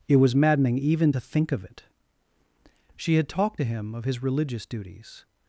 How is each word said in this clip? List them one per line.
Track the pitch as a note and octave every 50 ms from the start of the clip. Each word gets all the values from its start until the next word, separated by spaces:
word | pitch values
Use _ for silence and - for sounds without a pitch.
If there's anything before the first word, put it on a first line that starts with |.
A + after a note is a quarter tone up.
| _
It | - C#3+
was | C3+ C3+ C3 A#2+
maddening | C#3 D3+ D#3 D3+ C#3+ C3+ B2 A#2+
even | C3 C#3 D3 E3 D#3 E3 D3+
to | C3+ C3
think | - _ - D#3 D#3+ -
of | C#3 G2+ F#2
it. | - - - _ _ _ _ _ _ _ _ _ _ _ _ _ _ _ _ _ _ _ _ _ _ _
She | - - E3 D#3+
had | D#3 D#3 -
talked | - F3 G3+ G#3+ - -
to | C#3+
him | A2+ A#2 A2 G#2 G#2+ A2+
of | A#2 A2
his | C3+ C3 A#2+ B2+
religious | C3+ C3 C#3+ D#3 C#3 B2 A2+ -
duties. | _ A#2+ A2 G2 F#2 F#2 F#2 A2 - - - _ _ _ _ _